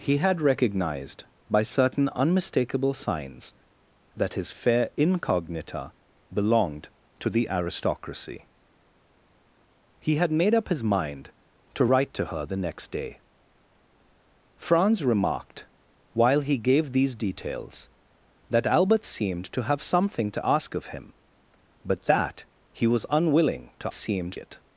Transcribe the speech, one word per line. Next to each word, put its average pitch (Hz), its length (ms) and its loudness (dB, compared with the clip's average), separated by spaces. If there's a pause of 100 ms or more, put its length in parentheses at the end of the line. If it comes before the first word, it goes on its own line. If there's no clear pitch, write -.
He 143 160 2
had 175 240 2
recognized 95 840 0 (220)
by 107 140 4
certain 131 540 2
unmistakable 135 800 0
signs, 69 580 -6 (640)
that 98 180 -2
his 90 160 -4
fair 120 480 0
incognita 87 960 -2 (400)
belonged 101 560 0 (300)
to - 100 -2
the 110 180 0
aristocracy. - 1000 -4 (1500)
He 156 160 0
had 160 160 2
made 175 240 4
up 226 140 0
his 143 140 -2
mind 78 460 -2 (460)
to 127 100 4
write 131 300 2
to 87 140 -2
her 76 200 -6
the 95 80 -4
next 90 380 -4
day. 67 260 -8 (1400)
Franz 185 480 2
remarked, 98 640 0 (460)
while 123 260 4
he 139 200 0
gave 131 340 2
these 131 240 0
details, 73 720 -6 (600)
that 117 180 2
Albert 190 380 4
seemed 92 420 -2
to - 160 -4
have 143 200 -2
something 180 480 0
to - 160 -4
ask 143 280 0
of - 200 -6
him, 62 180 -14 (720)
but 92 200 0
that - 400 0 (260)
he - 160 0
was 113 240 2
unwilling 147 680 2
to - 140 -6
seemed 92 440 -2
it. - 220 -16 (180)